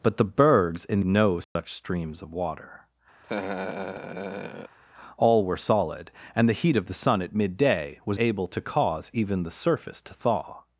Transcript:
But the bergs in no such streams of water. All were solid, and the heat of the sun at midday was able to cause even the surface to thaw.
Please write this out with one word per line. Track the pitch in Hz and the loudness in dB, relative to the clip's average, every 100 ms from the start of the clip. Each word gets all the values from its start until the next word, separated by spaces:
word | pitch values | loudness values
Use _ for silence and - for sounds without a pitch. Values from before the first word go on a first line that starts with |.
But | 110 - | 0 2
the | |
bergs | 101 - 147 123 87 85 | 0 6 6 6 4 -2
in | - 101 | -2 0
no | 92 101 107 87 | 2 4 4 2
such | - 85 - | -4 -6 -6
streams | - - 87 80 78 | -14 -6 -6 -6 -10
of | 78 | -12
water. | 85 85 73 - - _ _ _ _ - 104 95 95 95 95 95 95 - 95 98 98 - - - - _ - - - | -6 -6 -6 -14 -20 _ _ _ _ -8 -6 -6 -6 -8 -8 -8 -10 -12 -10 -10 -10 -12 -14 -16 -20 _ -20 -20 2
All | 117 113 92 | 4 4 2
were | 85 | -4
solid, | - 107 82 65 80 - - | 2 2 2 -6 -14 -20 -6
and | - 117 | 2 2
the | 107 | 4
heat | 170 120 | 2 2
of | 92 | 0
the | |
sun | 92 139 107 | -2 0 0
at | 90 104 | 0 0
midday | 101 92 139 92 73 73 | 0 2 2 2 -2 -8
was | - 101 | -6 0
able | 117 101 90 | 0 0 -4
to | - | -6
cause | - 151 110 80 - | -2 0 0 0 -4
even | 117 101 95 | -4 0 -2
the | 82 | -2
surface | - 170 156 - - | -2 0 0 -4 -16
to | - | -18
thaw. | - 123 95 - - _ | -4 -2 -2 -4 -16 _